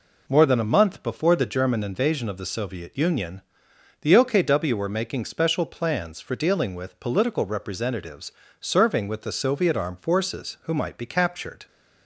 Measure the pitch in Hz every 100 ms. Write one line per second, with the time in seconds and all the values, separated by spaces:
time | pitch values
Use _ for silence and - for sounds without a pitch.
0 | _ _ _ 139 147 120 107 156 208 -
1 | 117 - 160 175 - 131 131 113 104 92
2 | 139 151 113 92 92 - 98 90 85 -
3 | 170 147 85 92 _ _ _ _ _ _
4 | 147 196 247 208 139 143 151 107 101 107
5 | 117 131 107 - 165 - 165 - 165 127
6 | 82 80 - 127 165 190 110 90 92 _
7 | 127 143 233 - 98 104 - 92 120 117
8 | 82 71 - _ _ _ - 175 220 135
9 | 101 107 110 - 131 143 175 120 87 87
10 | - 185 185 87 - - - 160 92 -
11 | 120 - 175 - - - - _ _ _